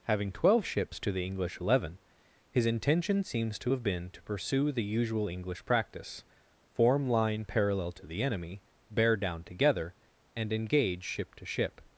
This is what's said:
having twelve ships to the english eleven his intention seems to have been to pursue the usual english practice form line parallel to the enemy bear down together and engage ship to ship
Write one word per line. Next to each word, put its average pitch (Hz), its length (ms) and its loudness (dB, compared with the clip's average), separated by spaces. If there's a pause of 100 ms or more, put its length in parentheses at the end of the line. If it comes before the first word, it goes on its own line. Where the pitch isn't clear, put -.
having 101 260 0
twelve 196 340 2
ships - 340 -4
to - 120 0
the 92 140 0
english 92 340 -4
eleven 90 400 0 (500)
his 120 160 2
intention 165 580 2
seems 113 360 -2
to - 140 0
have 127 120 0
been 90 280 -2
to - 120 -20
pursue 139 480 0
the 120 120 -2
usual 110 460 0
english 92 360 -6
practice - 600 -2 (460)
form 131 380 4
line 110 360 2
parallel 98 480 0
to - 140 -16
the 87 160 -4
enemy 95 400 -4 (260)
bear 113 280 4
down 87 260 -4
together 90 520 0 (400)
and 110 180 -2
engage 110 500 2
ship - 320 -6
to - 100 -16
ship - 360 -2 (160)